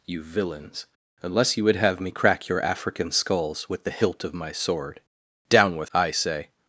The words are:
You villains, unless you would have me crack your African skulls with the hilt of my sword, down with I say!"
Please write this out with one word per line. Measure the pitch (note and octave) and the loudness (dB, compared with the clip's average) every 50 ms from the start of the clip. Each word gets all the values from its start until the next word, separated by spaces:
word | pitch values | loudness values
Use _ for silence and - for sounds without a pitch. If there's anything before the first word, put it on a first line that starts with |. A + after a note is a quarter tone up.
| _ | _
You | - F2 E2 D#2 | -8 -8 -8 -8
villains, | D#2+ E2 G#2 G2 F2 D#2 D2+ D2 D2+ - - - _ _ _ _ _ _ _ | -4 -2 -2 -2 -2 -4 -8 -12 -14 -14 -14 -14 _ _ _ _ _ _ _
unless | - F2+ F2+ G#2+ B2 - - | -8 -2 0 2 2 2 0
you | A2+ G#2+ | 4 4
would | G#2+ G#2 | 4 4
have | F#2+ A2 G2 F#2 - | 6 2 2 2 0
me | G2 F#2 | -6 -8
crack | - - - G#2 F#2 - - | -4 4 4 4 4 4 -2
your | - F2 F#2 | -4 -2 0
African | - F2 F#2 - - - - - F2 E2 | 0 -2 -2 -2 -4 -6 -4 -4 -4 -2
skulls | - - - - G2 F2+ D#2+ D2+ D#2 - - - | -2 -2 0 0 0 0 0 -2 -4 -8 -6 -6
with | F#2+ - _ | -8 -6 _
the | - | -8
hilt | - - A2+ F#2+ F2 _ - | 0 2 2 2 2 _ -8
of | E2 - | -8 -6
my | F2 D#2+ D#2 | -6 -8 -8
sword, | D2+ - - - F2 D#2+ C#2+ C#2+ - - _ _ _ _ _ _ _ _ _ _ | -6 -4 -2 -2 -2 -2 -4 -8 -10 -14 _ _ _ _ _ _ _ _ _ _
down | A#2 A2 G2+ G2 E2+ | 6 6 6 6 2
with | D#2 D#2 - | -4 -6 -2
I | - F2+ F2 E2 | 0 0 0 2
say!" | D2+ - - F2 D#2+ D2 D2 _ _ _ _ | 0 -2 -2 -2 -4 -4 -6 _ _ _ _